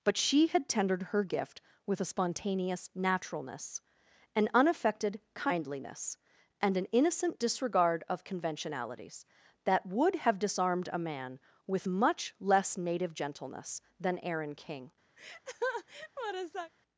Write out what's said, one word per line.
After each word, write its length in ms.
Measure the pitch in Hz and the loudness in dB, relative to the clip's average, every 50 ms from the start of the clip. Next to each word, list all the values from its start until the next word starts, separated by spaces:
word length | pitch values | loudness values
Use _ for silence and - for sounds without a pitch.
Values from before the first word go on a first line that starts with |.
| _ | _
But 140 | 208 202 | 2 2
she 300 | - - - 277 294 320 | 2 0 4 6 6 6
had 200 | 320 - 349 269 | 6 6 2 2
tendered 360 | - - 226 190 190 190 180 185 | 4 0 2 4 2 2 0 0
her 200 | - - 208 202 | 0 0 0 0
gift 380 | 175 160 139 131 - - - _ _ _ _ _ | 2 -2 -2 -2 -4 -10 -20 _ _ _ _ _
with 160 | - 196 - | -4 -2 -2
a 40 | 175 | -2
spontaneous 840 | - - - 185 175 170 - - 202 190 190 180 185 185 180 - - _ | -4 0 0 0 0 0 -2 -2 -2 0 0 0 -2 -4 -4 -8 -12 _
naturalness, 840 | 185 185 185 185 185 - - - 151 139 131 - - - - - - _ _ _ _ _ _ _ _ _ _ _ | 0 2 2 2 0 -2 -6 -8 -8 -8 -8 -10 -12 -12 -12 -14 -14 _ _ _ _ _ _ _ _ _ _ _
an 140 | 214 214 - - | 2 2 6 6
unaffected 680 | 240 269 330 330 - - 220 208 - - 208 196 214 _ _ _ | 6 6 6 4 2 0 0 0 2 -2 -2 -2 -4 _ _ _
kindliness, 840 | - - - 180 170 151 139 143 135 127 - - - - - - _ _ _ _ _ _ _ _ _ | -4 -2 0 0 0 -2 -4 -6 -8 -8 -10 -12 -10 -10 -10 -10 _ _ _ _ _ _ _ _ _
and 180 | - 202 190 | 0 2 2
an 80 | 185 185 - | 2 0 4
innocent 480 | - 240 285 349 - - - 349 - _ | 4 4 4 4 2 0 -2 -2 -2 _
disregard 640 | 240 226 - - 262 233 185 190 175 170 165 165 - | -2 -2 -2 -2 -2 2 4 4 4 4 2 0 -2
of 160 | - 160 160 _ | -4 -4 -4 _
conventionalities, 1000 | - 196 175 160 165 156 - - 160 147 131 120 113 123 107 92 - - - - _ _ _ _ _ _ _ _ | -8 -6 -4 -2 -4 -4 -4 -6 -6 -6 -6 -6 -6 -8 -12 -12 -16 -16 -18 -20 _ _ _ _ _ _ _ _
that 220 | - 190 - - | 4 4 4 2
would 300 | 185 185 220 294 370 392 | 0 0 4 4 4 2
have 240 | 311 - 240 214 180 | 4 2 0 2 2
disarmed 500 | 208 196 - - 185 185 175 180 180 - | -2 -2 0 0 2 2 2 0 -2 -2
a 60 | - | -4
man 400 | 175 165 165 151 135 131 131 127 135 _ _ _ _ _ | -4 -4 -4 -6 -6 -8 -8 -10 -14 _ _ _ _ _
with 200 | - 190 185 - | -2 -2 -2 0
much 480 | 190 180 190 233 294 339 - - - _ _ | 0 0 2 2 2 2 0 -6 -10 _ _
less 380 | 185 196 196 196 190 - - | 2 4 4 4 4 0 -6
native 360 | 196 175 175 170 175 185 175 | -4 -4 -2 -2 -2 -2 -4
gentleness 680 | 160 - 147 143 147 - 143 131 - - - - - - _ _ _ _ | -4 -6 -6 -6 -6 -10 -12 -12 -12 -12 -12 -12 -14 -14 _ _ _ _
than 200 | 175 185 180 - | -4 -4 -4 -2
Aaron 360 | - 175 170 160 156 147 147 | -4 -4 -4 -4 -4 -6 -8
King. 360 | - - - 156 135 127 143 _ _ _ _ _ - - - - - _ 523 494 _ 480 508 453 440 - _ - 587 622 622 _ 571 480 415 370 370 370 320 - 392 339 330 _ _ _ _ _ | -12 -12 -12 -12 -12 -12 -16 _ _ _ _ _ -20 -20 -20 -20 -16 _ -16 -6 _ -4 -4 -4 -6 -10 _ -18 -18 -18 -14 _ -8 -6 -6 -4 -6 -8 -8 -8 -10 -10 -10 _ _ _ _ _